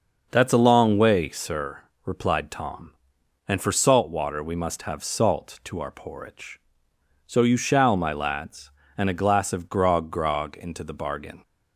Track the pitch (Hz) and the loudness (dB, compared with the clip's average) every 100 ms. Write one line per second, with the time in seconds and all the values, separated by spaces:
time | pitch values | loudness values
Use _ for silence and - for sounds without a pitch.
0 | _ _ _ 117 127 120 120 120 113 101 | _ _ _ 2 4 6 6 6 6 4
1 | 110 98 73 - - 78 71 - _ _ | 4 4 0 -8 -8 -6 -6 -12 _ _
2 | - - 95 76 73 - 73 - 76 _ | -10 -4 -2 -2 -4 -10 -10 -10 -18 _
3 | _ _ _ _ - 98 104 - - 127 | _ _ _ _ -4 -2 0 2 4 4
4 | 80 82 73 73 78 85 82 - - 76 | 2 -4 -4 -6 -6 -4 -6 -6 -10 -10
5 | - - 110 80 - - - 87 69 - | -8 0 0 0 -8 -20 -12 -10 -10 -12
6 | - 71 67 - - - _ _ _ _ | -16 -14 -16 -18 -20 -20 _ _ _ _
7 | _ _ _ 123 120 123 - 139 131 95 | _ _ _ 2 4 2 2 2 4 2
8 | 80 76 71 71 82 - - _ _ - | -2 -2 -4 -6 -10 -18 -20 _ _ -4
9 | 98 85 101 101 98 92 87 101 92 85 | -4 0 2 2 0 -8 -4 2 4 2
10 | 80 82 78 73 76 - 87 80 78 76 | 0 -4 -2 -2 -6 -10 -12 -10 -12 -8
11 | 76 73 78 - _ _ _ | -8 -8 -10 -20 _ _ _